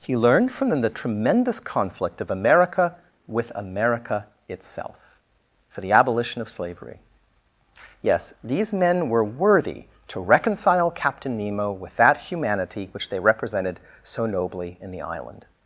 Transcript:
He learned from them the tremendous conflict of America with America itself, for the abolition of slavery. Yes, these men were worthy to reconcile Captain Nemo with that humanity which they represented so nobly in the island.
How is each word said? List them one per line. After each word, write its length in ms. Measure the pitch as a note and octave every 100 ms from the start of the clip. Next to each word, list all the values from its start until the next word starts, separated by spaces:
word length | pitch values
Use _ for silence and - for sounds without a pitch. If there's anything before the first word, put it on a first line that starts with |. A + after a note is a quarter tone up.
He 160 | - B2
learned 340 | A#2 D3 B3
from 180 | - C4+
them 120 | D3+
the 80 | A2+
tremendous 680 | - B2+ G#2+ A2+ A3 B3+ -
conflict 600 | - B2+ G2 - F2+ -
of 100 | G2
America 640 | F#2+ A2 E3 F3+ - F3 F3 _ _ -
with 240 | A2 A#2
America 720 | - G2+ F#2+ A#2 A#2 A#2 G#2+ - _ -
itself, 480 | F#2 - - - - _ _ _ _ _ _ _
for 120 | -
the 100 | F#2+
abolition 500 | G#2+ B2+ A#2 A#2 A#2+
of 80 | A2+
slavery. 480 | - F2 F2 A#1 - _ _ _ _ _ _ _ - - _
Yes, 320 | G#2+ F2 - -
these 300 | A2+ D3 G#3+
men 360 | G3 F3 F3+ C#3
were 140 | A2+
worthy 600 | G#2+ B2+ G3+ G3 G#2 C#2 - _ -
to 120 | -
reconcile 720 | F2+ A#2 A3+ G3+ G3 F3+ E3+
Captain 460 | E3+ C#3+ - C#3 A2+
Nemo 340 | G#2 G#2 G#2
with 240 | F#2+ F#2
that 220 | - A#2 D3
humanity 720 | - F3 B2 G2+ F#2 - F#2+
which 180 | - -
they 100 | F#2+
represented 600 | G2+ - A2+ G#2 F#2 F2+ - -
so 240 | - -
nobly 520 | A2+ G2 F2+ F#2+ F2 F2+
in 100 | G2
the 100 | F2+
island. 440 | D2+ E2 A#1+ - - _